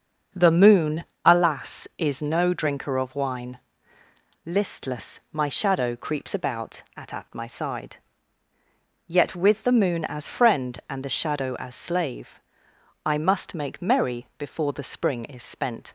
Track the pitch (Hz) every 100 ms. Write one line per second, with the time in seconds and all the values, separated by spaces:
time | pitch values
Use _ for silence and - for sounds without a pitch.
0 | _ _ _ 175 175 165 202 196 156 156
1 | - _ - 175 170 135 - - - -
2 | 156 135 151 165 180 175 156 139 - 131
3 | 127 143 135 127 123 127 _ _ _ _
4 | _ _ _ _ - 180 202 - 135 123
5 | - - _ 156 147 - 202 185 123 120
6 | - 151 - 185 143 117 113 - - -
7 | 139 - - 120 117 - 147 123 - -
8 | _ _ _ _ _ _ _ _ _ _
9 | - 175 - 180 190 214 247 247 185 170
10 | 165 151 - - 240 151 127 120 - 131
11 | 131 - 160 143 131 127 127 - - 175
12 | 151 120 120 - _ _ _ _ _ _
13 | 160 151 160 196 - 165 143 - 180 262
14 | 135 120 - _ 143 - 147 139 131 -
15 | 165 123 - 123 - - 131 117 -